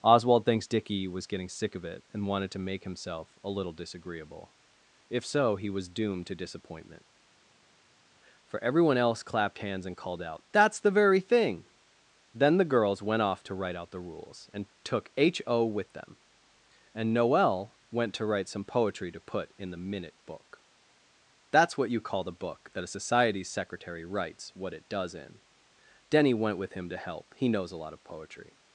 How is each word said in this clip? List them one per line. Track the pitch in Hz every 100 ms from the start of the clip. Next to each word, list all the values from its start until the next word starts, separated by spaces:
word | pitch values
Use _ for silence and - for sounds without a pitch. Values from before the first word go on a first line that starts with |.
Oswald | 110 117 120 120
thinks | 113 113
Dicky | - 113 - 101 95
was | 92 -
getting | 95 92
sick | - 110 92
of |
it | 85 92 _
and | 104 101
wanted | 98 95
to | 98
make | 95 95
himself | 95 90 95 82 80 _
a | 101
little | 98 90
disagreeable. | 80 85 90 87 82 76 76 - _ _ _ _ _ _
If | 120 -
so, | 147 127 98
he | 101
was | 98 90
doomed | 90 107 92 87
to | 90
disappointment. | 87 - - 80 - 80 _ _ _ _ _ _ _ _ _ _ _ _ _ _ _
For | -
everyone | 117 151 165 123
else | 120 113
clapped | - 113 104 -
hands | 104 95
and | 92 90
called | 92 87
out, | 85 78 _
'That's | 208 208 -
the | 208
very | 196 202 190
thing!' | - 240 180 87 - _ _ _ _ _ _
Then | 113 143 180
the | 170
girls | 127 104 98
went | 104 110
off | 104 92
to | -
write | 95 92
out | 87 85
the | 92
rules, | 90 78 - - -
and | 101 101 _
took | - 117 - -
H | 156 -
O | - 120
with | 113 104 92
them, | - - - _ _ _ _ _ _ _
and | 113 113
Noel | 117 117 160 175 92 101 _ _
went | 117 117
to | -
write | 110 101 95
some | 104
poetry | 98 123 107 - 90
to | 82
put | - 107 80 -
in | 92
the | 87
minute | 92 98 82 _
book. | - 80 _ - _ _ _ _ _ _ _ _ _
That's | 147 170 -
what | 120
you | 117
call | - 95
the | 90
book | 87 90 73 -
that | -
a | 90
society's | 98 - 120 120 98 90
secretary | - 90 90 - 85
writes | 82 101 82 - -
what | 92 95
it | 80 _
does | 101 90 85
in. | 67 - _ _ _ _ _ _ _
Denny | 151 143
went | 113 110 92
with | 95
him | 95 90
to | 90
help. | 90 82 - -
He | 127
knows | 107 87
a | 87
lot | 78
of | 78
poetry. | - 80 78 - - _ _